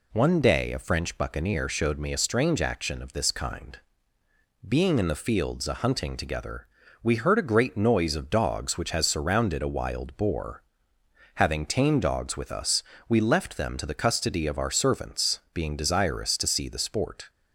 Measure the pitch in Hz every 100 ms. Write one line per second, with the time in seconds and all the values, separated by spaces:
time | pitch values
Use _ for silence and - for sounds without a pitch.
0 | _ 107 143 180 127 71 60 64 - 85
1 | 85 - 69 73 90 80 - - 76 71
2 | 73 69 - 120 156 151 69 - - 65
3 | 65 82 - - 60 - 69 - _ _
4 | _ _ _ _ _ _ 95 131 190 139
5 | 87 76 - 104 67 62 76 69 120 131
6 | 71 65 67 62 58 58 - _ - _
7 | 113 113 147 220 151 107 127 - 110 107
8 | 82 76 69 110 90 53 67 - 85 82
9 | - 78 76 104 110 71 71 69 64 62
10 | 65 - 104 65 52 - _ _ _ _
11 | _ _ - - 90 78 76 - 143 147
12 | 76 64 62 - 64 52 - - - -
13 | - 113 110 170 - - 67 64 73 76
14 | 117 - - 87 76 71 69 - 135 113
15 | - - - - _ - 78 73 76 90
16 | 95 57 55 - - - 65 - - 110
17 | 85 - - _ _